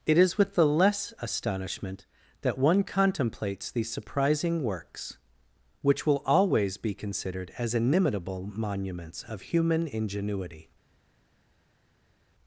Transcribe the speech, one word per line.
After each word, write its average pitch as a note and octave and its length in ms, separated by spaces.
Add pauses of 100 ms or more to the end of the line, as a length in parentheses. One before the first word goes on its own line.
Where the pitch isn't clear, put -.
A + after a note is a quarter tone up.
It D#3 120
is F3+ 200
with G3 180
the E3 100
less E3+ 560
astonishment F#2+ 840 (340)
that C3 180
one E3+ 260
contemplates C3+ 880
these A2+ 220
surprising D3+ 720
works, - 540 (640)
which C#3 240
will C#3+ 200
always C#3 520
be G#2+ 160
considered F#2 640
as A#2 160
inimitable G#2+ 800
monuments F#2+ 760
of A2 140
human E3 460
ingenuity. G2+ 840 (1800)